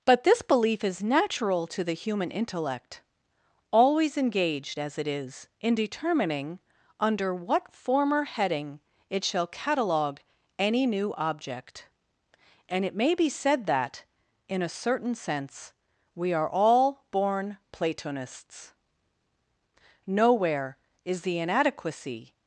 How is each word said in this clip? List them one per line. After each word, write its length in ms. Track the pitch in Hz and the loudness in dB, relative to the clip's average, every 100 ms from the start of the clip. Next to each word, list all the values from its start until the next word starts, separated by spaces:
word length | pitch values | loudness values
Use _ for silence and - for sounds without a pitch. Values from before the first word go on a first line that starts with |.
But 200 | - 247 | 6 6
this 180 | 349 480 | 6 4
belief 420 | - 254 226 220 | 4 4 4 0
is 200 | 202 180 | -2 -2
natural 640 | 208 285 403 - 208 180 165 | 2 2 2 -2 0 0 -2
to 180 | - | -4
the 100 | 170 | -4
human 380 | 165 220 208 175 | -4 -4 -4 -2
intellect, 720 | - 226 175 151 123 _ - _ _ _ _ _ _ _ | -4 -4 -4 -4 -6 _ -20 _ _ _ _ _ _ _
always 440 | 220 262 302 311 294 | 6 6 4 0 0
engaged 640 | 254 196 170 147 139 - | 0 2 0 -2 -6 -6
as 200 | 147 - | -6 -4
it 100 | 151 | -4
is 400 | 143 131 - - _ | -4 -6 -12 -20 _
in 140 | 226 | -2
determining 840 | 226 214 - 320 320 180 147 143 180 _ _ _ _ | 0 -2 -4 0 2 2 -2 -6 -10 _ _ _ _
under 340 | 220 208 190 | 0 0 -2
what 400 | 180 175 294 - | -4 0 -2 -2
former 500 | - - 269 285 294 | -10 0 2 2 0
heading 560 | 285 - 196 151 147 143 _ _ _ | -2 -2 0 0 -4 -12 _ _ _
it 140 | 196 | -4
shall 240 | - 190 170 | -2 -2 -4
catalogue 720 | - - 294 214 156 147 139 _ _ _ - | -4 -2 0 2 2 0 -4 _ _ _ -4
any 260 | 202 240 262 | 0 2 0
new 280 | 196 202 - | 0 -4 -2
object; 720 | 160 151 - 123 - - - _ _ _ _ _ _ _ _ | -4 -4 -8 -10 -12 -20 -20 _ _ _ _ _ _ _ _
and 160 | 185 196 | -2 -2
it 100 | 190 | 0
may 200 | 262 349 | 0 2
be 140 | 320 | 0
said 360 | - 277 285 185 | 0 0 0 2
that, 380 | 135 127 - _ _ _ _ - | 0 0 -6 _ _ _ _ -6
in 140 | 190 | -4
a 80 | 170 | -4
certain 460 | - 233 254 233 226 | -4 -4 -2 -4 -6
sense, 580 | - 147 139 - - _ _ _ _ | -4 -4 -6 -14 -20 _ _ _ _
we 180 | 170 180 | -6 -2
are 180 | 165 156 | 0 0
all 540 | 180 214 240 269 277 _ | 4 6 6 4 -2 _
born 480 | 196 196 196 202 202 _ | 0 0 0 -6 -10 _
Platonists. 1000 | - 165 156 151 139 127 - _ - - _ _ _ _ _ _ _ _ _ _ _ _ _ - | -4 -2 -2 -6 -6 -8 -14 _ -20 -20 _ _ _ _ _ _ _ _ _ _ _ _ _ -2
Nowhere 720 | 196 233 240 175 143 135 - _ _ 180 | 4 4 4 2 0 -4 -10 _ _ -6
is 160 | 180 | -4
the 180 | 180 170 | -2 -2
inadequacy 960 | 165 220 285 - 123 - 139 117 113 _ | 0 2 0 -2 -8 -8 -10 -10 -12 _